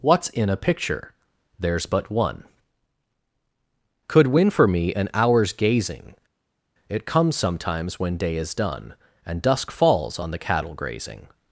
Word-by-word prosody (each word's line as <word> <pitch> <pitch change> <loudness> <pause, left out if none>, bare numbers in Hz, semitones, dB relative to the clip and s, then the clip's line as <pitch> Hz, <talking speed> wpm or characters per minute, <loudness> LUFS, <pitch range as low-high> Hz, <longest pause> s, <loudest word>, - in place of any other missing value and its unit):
What's 170 +5 +4
in 110 -4 -1
a 95 - 0
picture? 100 - -2 0.5
there's 85 -2 -1
but - - -2
one - - -2 1.6
Could 155 -3 +7
win 160 +10 +5
for 205 - +5
me 90 -1 0
an 100 -1 -2
hour's 110 -2 +4
gazing; 110 -1 -1 0.7
It 110 +2 -5
comes 160 -2 +2
sometimes 85 0 -3
when 90 -1 -2
day 85 -1 -2
is 80 +1 -5
done, - - -5 0.3
And 85 0 -6
dusk 130 0 +1
falls 165 -1 +2
on 85 -1 -6
the 85 - -6
cattle - - -3
grazing. - - -9
100 Hz, 145 wpm, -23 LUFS, 85-130 Hz, 1.6 s, Could